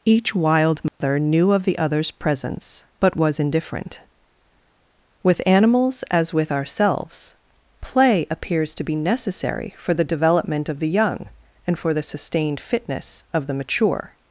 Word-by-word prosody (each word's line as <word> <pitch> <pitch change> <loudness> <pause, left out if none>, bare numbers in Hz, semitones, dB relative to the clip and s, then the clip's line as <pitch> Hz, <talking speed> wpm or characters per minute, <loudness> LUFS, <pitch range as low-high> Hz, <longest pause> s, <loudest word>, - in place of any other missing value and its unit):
Each 225 +1 +3
wild 160 -3 +3
mother 140 -2 -1
knew 160 +6 +3
of 200 -1 +4
the 185 -1 -1
other's 155 0 0
presence, 145 -3 -4
but 190 -2 +3
was 155 -2 +1
indifferent. 150 +2 -3 1.2
With 180 -3 +3
animals, 245 +7 +4
as 165 -1 +1
with 155 -1 0
ourselves, 140 +9 -1 0.5
play 250 - +3
appears 160 -1 -2
to - - -3
be 155 - -3
necessary 190 +5 -2
for 175 - -1
the 170 0 +1
development 160 -1 +1
of 145 -2 -5
the 155 - -1
young 205 +3 0 0.4
and 175 -1 0
for 165 -1 -1
the 155 - -1
sustained 150 0 -2
fitness 235 -1 -4
of 160 -5 -1
the 140 - -5
mature. 135 -1 -1
160 Hz, 145 wpm, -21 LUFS, 155-190 Hz, 1.2 s, of